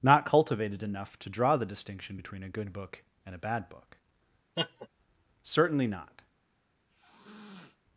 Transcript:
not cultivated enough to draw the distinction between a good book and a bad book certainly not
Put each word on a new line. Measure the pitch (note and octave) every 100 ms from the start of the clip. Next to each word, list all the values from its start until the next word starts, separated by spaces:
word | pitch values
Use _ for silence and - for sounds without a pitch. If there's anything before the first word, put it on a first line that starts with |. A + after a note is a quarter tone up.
not | C3 D3
cultivated | D3 D3+ D#3 G#2+ G#2+ G2
enough | G#2+ G2 G2 -
to | G2+
draw | G2+ B2 D3+
the |
distinction | G#2 G2+ - F#2+ -
between | G2 - G2
a | F#2+
good | G#2+ G2+
book | F#2+ F#2+ - _ _
and | -
a | F2+
bad | G#2+ A#2 F#2
book | - _ - _ _ _ _ _ - - _ - _ _ _ _ _
certainly | - - E3 D3 A#2+
not | F#2 D2 - _ _ _ _ _ _ _ _ _ - G#3 G#3+ G#3 F#3+ C#3 _ _